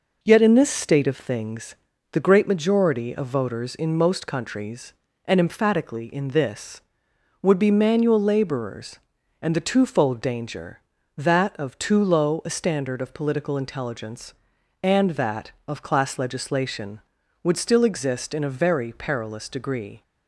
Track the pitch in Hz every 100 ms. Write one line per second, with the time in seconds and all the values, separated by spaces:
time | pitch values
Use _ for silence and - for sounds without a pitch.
0 | _ _ - 220 220 233 285 - - 151
1 | 139 131 - 123 110 113 - - _ _
2 | _ 160 170 202 214 190 156 202 180 135
3 | 120 - 127 135 127 117 123 - 160 160
4 | 170 185 - 135 113 104 104 120 - _
5 | _ _ - 185 170 - 208 185 - 113
6 | 117 139 139 147 123 101 - - _ _
7 | _ _ _ _ 185 185 208 208 214 226
8 | 233 220 208 208 196 131 104 101 - -
9 | _ _ _ _ 165 165 - 262 254 -
10 | 139 120 135 120 117 92 87 - _ _
11 | _ - 147 170 202 - 135 _ - 208
12 | 196 165 147 160 165 - 180 151 131 127
13 | 127 - 151 147 147 143 131 139 123 113
14 | 110 120 - _ _ _ _ _ 185 196
15 | 196 147 117 107 - _ - 147 - 143
16 | 135 - 127 127 - 139 131 - 101 107
17 | _ _ _ _ 170 170 - 233 240 175
18 | 135 123 - 156 143 127 170 160 117 -
19 | - 135 110 107 - 135 139 127 101 110
20 | _ _